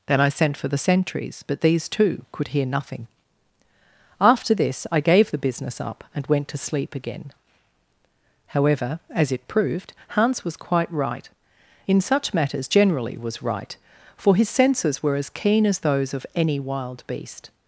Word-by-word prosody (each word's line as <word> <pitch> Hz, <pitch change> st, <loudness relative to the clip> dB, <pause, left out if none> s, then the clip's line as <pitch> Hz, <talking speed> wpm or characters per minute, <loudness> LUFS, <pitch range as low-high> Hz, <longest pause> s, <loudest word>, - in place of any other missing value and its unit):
Then 140 Hz, -1 st, +4 dB
I 140 Hz, -, +5 dB
sent 145 Hz, -1 st, +1 dB
for -, -, -4 dB
the 140 Hz, -, -1 dB
sentries, 185 Hz, +4 st, -1 dB
but 140 Hz, -, -4 dB
these, 165 Hz, 0 st, +3 dB
too, 215 Hz, -3 st, +1 dB
could 150 Hz, -, -5 dB
hear 140 Hz, -2 st, 0 dB
nothing. 130 Hz, -3 st, -5 dB, 1.1 s
After 240 Hz, -2 st, +6 dB
this 135 Hz, -10 st, -1 dB
I 160 Hz, -, +3 dB
gave 175 Hz, +8 st, +5 dB
the 150 Hz, -, -4 dB
business 125 Hz, -3 st, -4 dB
up 115 Hz, -, -8 dB
and 140 Hz, -2 st, -5 dB
went 145 Hz, -1 st, +1 dB
to -, -, -6 dB
sleep 140 Hz, +1 st, -4 dB
again. 140 Hz, +1 st, -9 dB, 1.1 s
However, 145 Hz, 0 st, +1 dB
as 155 Hz, -5 st, +1 dB
it 125 Hz, -1 st, -4 dB
proved, 195 Hz, -4 st, -1 dB, 0.2 s
Hans 235 Hz, +4 st, +1 dB
was 170 Hz, -2 st, -6 dB
quite 170 Hz, -1 st, -1 dB
right; 145 Hz, -4 st, -4 dB, 0.6 s
in 195 Hz, 0 st, +4 dB
such 270 Hz, +2 st, 0 dB
matters 140 Hz, -5 st, -1 dB
generally 175 Hz, -, +3 dB
was 115 Hz, 0 st, -7 dB
right, 115 Hz, -5 st, -5 dB, 0.4 s
for 195 Hz, -2 st, +4 dB
his 225 Hz, +1 st, +3 dB
senses 255 Hz, -, +2 dB
were 145 Hz, -2 st, +1 dB
as 140 Hz, -1 st, -4 dB
keen 215 Hz, +5 st, +2 dB
as 195 Hz, -3 st, +1 dB
those 140 Hz, -3 st, 0 dB
of 135 Hz, -2 st, -6 dB
any 160 Hz, -4 st, +1 dB
wild 135 Hz, -2 st, -6 dB
beast. -, -, -10 dB
150 Hz, 170 wpm, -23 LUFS, 135-185 Hz, 1.1 s, After